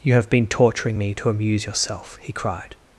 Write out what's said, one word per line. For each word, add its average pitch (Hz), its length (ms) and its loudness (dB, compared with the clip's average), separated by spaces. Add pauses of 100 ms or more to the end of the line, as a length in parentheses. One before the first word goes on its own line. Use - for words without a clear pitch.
"You 127 120 4
have 120 160 2
been 120 160 4
torturing 110 520 2
me 101 180 -2
to - 120 -4
amuse 107 380 0
yourself!" - 560 -8
he - 100 -12
cried. - 440 -8 (220)